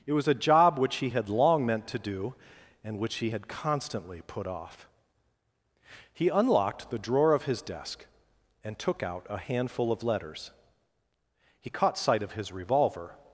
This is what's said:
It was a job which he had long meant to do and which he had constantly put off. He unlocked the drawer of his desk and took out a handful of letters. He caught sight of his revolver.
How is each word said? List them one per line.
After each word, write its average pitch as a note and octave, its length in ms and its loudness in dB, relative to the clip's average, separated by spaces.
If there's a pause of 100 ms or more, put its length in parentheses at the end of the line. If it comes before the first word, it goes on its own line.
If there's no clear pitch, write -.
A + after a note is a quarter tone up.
It C#3+ 80 -2
was D3 140 2
a D3 60 6
job D#3 460 6
which C3 180 2
he C3 120 -2
had A2 220 0
long C3+ 380 4
meant A2+ 220 0
to - 120 -6
do G2+ 360 -6 (480)
and G#2+ 160 -8
which A2 160 -2
he A2+ 160 -2
had G#2+ 200 -6
constantly G2+ 720 -6
put G2 260 -10
off. F2 420 -10 (1200)
He E3+ 160 2
unlocked D#3+ 640 2
the A#2+ 80 -4
drawer C3+ 340 4
of C#3+ 120 2
his B2 180 -2
desk - 440 -12 (560)
and G#2+ 160 -8
took - 240 -4
out F2+ 260 -6
a G#2 80 -6
handful B2 560 -2
of G#2+ 100 -4
letters. F#2+ 480 -4 (1080)
He - 100 -12
caught - 280 0
sight A2+ 240 2
of G2 100 -10
his G2+ 200 -8
revolver. F#2+ 640 0 (160)